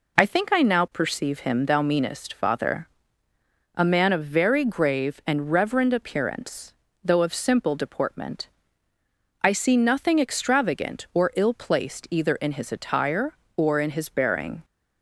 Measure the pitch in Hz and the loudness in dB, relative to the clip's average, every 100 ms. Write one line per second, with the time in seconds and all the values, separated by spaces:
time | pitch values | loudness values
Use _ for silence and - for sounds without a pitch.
0 | _ - 202 349 403 370 247 175 175 - | _ 0 0 0 0 2 4 2 0 -2
1 | 160 - 143 143 139 123 139 147 147 147 | -4 -2 -4 -4 -2 0 2 2 2 0
2 | 127 - - - 98 117 - - - _ | -2 -6 -14 -4 -2 0 -2 -4 -8 _
3 | _ _ _ _ _ _ _ - 175 175 | _ _ _ _ _ _ _ 0 2 4
4 | 190 175 147 151 185 285 262 180 151 135 | 2 0 0 2 2 2 0 0 0 2
5 | 135 - - 147 147 170 214 254 254 240 | -4 -4 -2 -2 2 0 2 2 0 0
6 | - 147 120 - - - - _ _ _ | -4 -4 -4 -4 -12 -14 -18 _ _ _
7 | 180 175 170 - - 254 156 143 139 - | 0 2 2 -2 2 2 2 -4 -6 -4
8 | 139 - 139 - - _ _ _ _ _ | -4 -4 -10 -10 -14 _ _ _ _ _
9 | _ _ _ _ 190 202 - 247 233 269 | _ _ _ _ 2 2 2 4 4 2
10 | - 320 262 - - 254 214 139 - - | 2 2 0 -2 0 2 0 -4 -6 -8
11 | - 170 180 - 208 240 - 151 147 - | -4 0 0 2 0 -2 -2 0 0 -12
12 | - 170 156 143 147 135 117 107 - 135 | -4 -2 0 0 -2 -4 -6 -8 -4 -2
13 | 139 170 285 _ _ - 156 147 147 143 | 0 -2 -4 _ _ 0 2 2 0 -4
14 | 156 - 127 82 76 60 - _ _ _ | -4 -2 0 0 -4 -10 -16 _ _ _